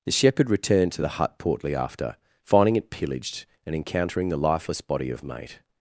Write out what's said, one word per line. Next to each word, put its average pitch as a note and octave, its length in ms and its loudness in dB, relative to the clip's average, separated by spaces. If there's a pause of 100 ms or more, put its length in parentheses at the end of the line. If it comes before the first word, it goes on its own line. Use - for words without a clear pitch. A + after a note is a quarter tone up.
The - 60 -4
shepherd C3+ 380 4
returned F#2+ 440 4
to - 100 -4
the D2 80 -2
hut - 300 -4
portly C#2+ 360 -2
after, B1 420 -6 (260)
finding G#2 320 6
it - 160 -2
pillaged, - 540 -8 (200)
and D#2+ 100 -6
encountering F2 540 -2
the D#2+ 80 -2
lifeless D#2 440 -2
body C2 280 -4
of A#1+ 140 -8
mate. C2 360 -12 (220)